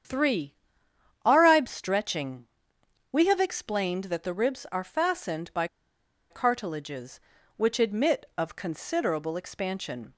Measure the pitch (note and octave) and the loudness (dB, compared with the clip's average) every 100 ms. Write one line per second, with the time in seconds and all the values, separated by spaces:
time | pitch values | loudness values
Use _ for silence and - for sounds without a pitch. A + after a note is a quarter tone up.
0 | _ C4 D4 G#3 C#3 _ _ _ _ _ | _ 0 0 0 -4 _ _ _ _ _
1 | _ _ A3 D4 E4 D#4+ B3 - - G3 | _ _ 4 6 8 6 4 -8 -2 -2
2 | - E3+ C3+ B2+ A#2+ _ _ _ _ _ | -2 -4 -6 -8 -16 _ _ _ _ _
3 | _ C#4+ F4 F#4+ F#4+ - - G#3 F#3 F3+ | _ 2 4 4 0 -2 -4 -2 0 -2
4 | F#3+ E3+ F#3 F3+ B3 C4 - F#3 F#3 - | -4 -4 -4 0 -2 -2 -6 -6 -4 0
5 | F4 F4 - D#3+ E3+ F3 E3 _ _ _ | 0 0 -4 -6 -4 -2 -4 _ _ _
6 | _ _ _ - B3 A#3+ G3 D#3 C#3+ C#3 | _ _ _ 0 2 2 -6 -8 -8 -10
7 | B2 - _ _ _ - A3 A3+ A3+ G#3 | -10 -18 _ _ _ 0 0 2 0 2
8 | D4+ C#4 - - E3 - F3+ D#3+ - E4 | 2 0 -4 -6 -6 -4 -8 -8 -4 -2
9 | A#3+ D#3 D#3 E3+ - - F#3 F#3+ - B2 | 0 -2 -4 -6 -10 -6 -4 -4 -8 -10
10 | A2 | -10